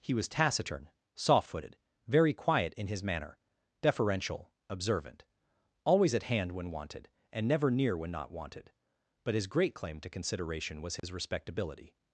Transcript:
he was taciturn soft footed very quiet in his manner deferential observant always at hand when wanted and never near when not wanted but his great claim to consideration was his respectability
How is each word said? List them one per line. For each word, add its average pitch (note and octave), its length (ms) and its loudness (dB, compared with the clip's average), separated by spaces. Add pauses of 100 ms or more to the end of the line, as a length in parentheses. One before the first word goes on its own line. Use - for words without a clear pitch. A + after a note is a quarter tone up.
he C3+ 120 0
was A2 120 0
taciturn G#2 600 0 (240)
soft - 340 6
footed - 300 -8 (320)
very D3+ 240 6
quiet A2+ 420 2
in G#2 140 -6
his G2 160 -4
manner E2 340 -2 (440)
deferential G2 720 0 (160)
observant F2+ 560 -2 (580)
always F3+ 300 6
at A2+ 100 0
hand G2 280 0
when F2 200 -6
wanted - 380 -10 (240)
and A2 120 -2
never C#3+ 240 4
near B2 280 2
when E2 140 -4
not D2+ 200 -6
wanted D#2+ 400 -12 (540)
but A#2 80 0
his G#2 120 2
great D#3+ 280 2
claim D#2+ 260 -8
to - 80 -12
consideration D#2+ 720 -4
was E2+ 160 -6
his F2+ 160 -10
respectability F2 840 -6 (180)